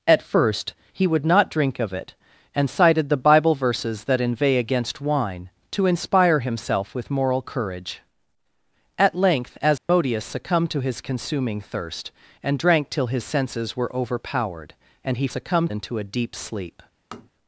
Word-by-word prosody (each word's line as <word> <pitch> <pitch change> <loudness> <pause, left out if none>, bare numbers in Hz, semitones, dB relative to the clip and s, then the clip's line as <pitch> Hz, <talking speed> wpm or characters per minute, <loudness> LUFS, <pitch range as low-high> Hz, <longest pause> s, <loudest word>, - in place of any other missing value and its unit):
At - - +7
first - - +1 0.2
he 190 - 0
would 160 -5 +1
not 180 +5 +5
drink 140 -5 0
of 110 -6 -3
it, 95 - -8 0.4
and 140 -2 +1
cited 160 -5 +5
the 145 -4 +1
Bible 155 +2 +7
verses 120 -5 -2
that 130 0 +2
inveigh 125 +2 +2
against 120 -1 -1
wine, 110 -12 -2 0.2
to 195 - 0
inspire 180 -2 +4
himself 115 -5 -3
with 125 +2 -6
moral 130 -1 0
courage. 95 -9 -6 1.0
At 195 +1 +5
length 175 -9 +1
Asmodeus 150 -5 +2
succumbed 165 +8 -1
to 145 - -2
his 130 -2 -4
consuming 125 -4 -4
thirst, - - -8 0.3
and 140 0 -1
drank 165 -3 +3
till 135 -5 -1
his 125 -1 -3
senses 125 -6 -3
were 125 0 -3
overpowered, 120 - -4 0.3
and 130 -2 -2
he 135 +1 0
succumbed 170 +5 -1
into 110 0 -6
a 105 -1 -6
deep 120 +3 -4
sleep. 95 -6 -9
130 Hz, 155 wpm, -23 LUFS, 115-155 Hz, 1.0 s, At